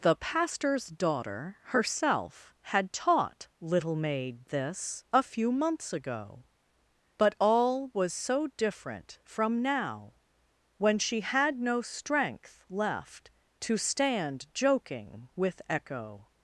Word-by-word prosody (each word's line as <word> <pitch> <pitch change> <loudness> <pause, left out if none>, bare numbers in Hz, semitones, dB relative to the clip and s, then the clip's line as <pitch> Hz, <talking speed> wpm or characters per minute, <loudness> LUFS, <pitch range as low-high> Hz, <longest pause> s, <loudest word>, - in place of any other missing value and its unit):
The 165 -3 +6
Pastor's 285 - 0
daughter 155 - -3
herself - - 0
had 195 -2 +1
taught 345 -1 +2
Little 165 -1 0
Maid 130 -5 -3
this 145 +6 -4
a 260 - +9
few 235 -2 -1
months 310 - -1
ago, 125 -5 -7 0.7
but 210 -1 +6
all 245 +6 +4
was 185 -4 +1
so 265 - 0
different 215 -2 -4
from 225 +2 0
now, 240 - -2 0.6
when 215 +1 +4
she 225 +2 +1
had 270 +3 +2
no 240 0 +1
strength 285 +4 -2
left 205 +2 -4 0.3
to 225 -2 0
stand 180 - 0
joking 130 - 0
with 185 -1 -1
echo. 115 -9 -5
200 Hz, 115 wpm, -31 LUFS, -, 0.7 s, a